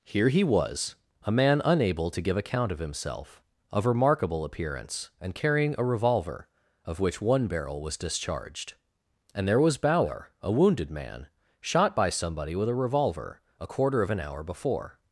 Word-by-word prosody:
Here 105 +4 +2
he 185 +8 +4
was, 195 - +1 0.3
a 105 - -2
man 135 +5 +5
unable 90 - +2
to 90 - -5
give 95 +2 0
account 120 +1 -1
of 90 - -7
himself, 80 -3 -8 0.3
of 105 +4 -1
remarkable 120 - +3
appearance, 75 -3 -7
and 95 0 -8
carrying 150 -1 +1
a 120 - +1
revolver, 120 -4 0 0.4
of 85 +3 -8
which 95 +1 -1
one 125 +1 +3
barrel 80 -4 -5
was 80 0 -5
discharged. - - -5 0.6
And 100 -1 -2
there 110 +6 +5
was 155 -3 +4
Bauer, 155 +5 +1
a 95 - -4
wounded 175 - +4
man, 65 -5 -11 0.3
shot - - +3
by - - +3
somebody 80 -1 -4
with 105 +4 0
a 120 - +1
revolver, 130 - -1 0.2
a - - -10
quarter 135 0 +1
of - - -2
an 105 -3 -1
hour 75 -1 -8
before. 90 +3 -5
105 Hz, 170 wpm, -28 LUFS, 85-135 Hz, 0.6 s, man